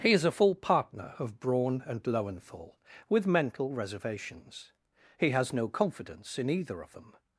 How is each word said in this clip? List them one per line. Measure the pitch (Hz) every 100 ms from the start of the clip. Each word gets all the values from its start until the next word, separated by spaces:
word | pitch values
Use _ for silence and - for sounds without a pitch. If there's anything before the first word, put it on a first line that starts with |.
He | 226
is | 202
a | 165
full | - 202
partner | 180 - 170 - 104 - -
of | 123 104
Braun | 127 127 127 127
and | 147 113 127
Lowenthal | 117 101 92 - 87 82 _ _ - _
with | 220 190
mental | 175 135 - 135
reservations. | 131 101 101 117 107 - 123 123 - - _ _ _ _ _
He | 160
has | 131 127
no | 131 113
confidence | - 208 - 101 85 - -
in | 127
either | 180 160 87
of | 76
them. | - 117 - _